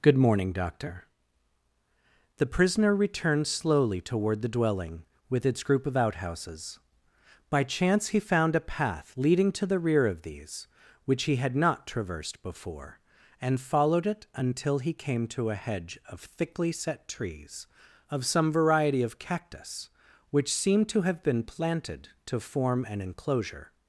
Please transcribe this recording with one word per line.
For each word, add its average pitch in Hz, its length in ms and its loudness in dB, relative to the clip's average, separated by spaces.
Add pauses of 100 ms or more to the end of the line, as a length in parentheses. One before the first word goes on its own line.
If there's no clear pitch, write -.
"Good 143 140 8
morning, 107 340 4
doctor." 90 540 -6 (1300)
The 139 100 2
prisoner 196 480 4
returned 175 500 2
slowly 139 560 2
toward 107 400 -2
the 117 140 -4
dwelling, 92 500 -2 (240)
with 127 160 -2
its 127 160 0
group 135 240 2
of 135 100 -4
outhouses. 85 840 -4 (720)
By 143 120 2
chance 185 440 2
he 214 120 2
found 160 360 2
a 170 60 2
path 139 540 -4
leading 175 360 4
to 190 160 -4
the 190 100 0
rear 156 300 4
of 85 160 -2
these 76 440 -14 (380)
which 131 200 0
he 147 100 2
had 123 200 -2
not 156 300 0
traversed 90 560 -8
before, 78 580 -12 (400)
and 131 220 0
followed 160 460 2
it 208 260 -4
until 131 460 -2
he 151 140 -4
came 117 340 -4
to 113 240 -4
a 104 100 -6
hedge 92 380 -6 (100)
of 90 100 -14
thickly - 520 -6
set - 360 -8
trees 78 600 -10 (420)
of 135 160 -4
some 160 260 2
variety 156 520 4
of 113 160 -4
cactus, - 720 -10 (400)
which 143 220 0
seemed 208 360 2
to 208 140 2
have 175 180 -2
been 117 220 0
planted 165 680 -6 (160)
to 120 160 -4
form 127 460 0
an 104 160 -6
enclosure. 95 720 -4 (140)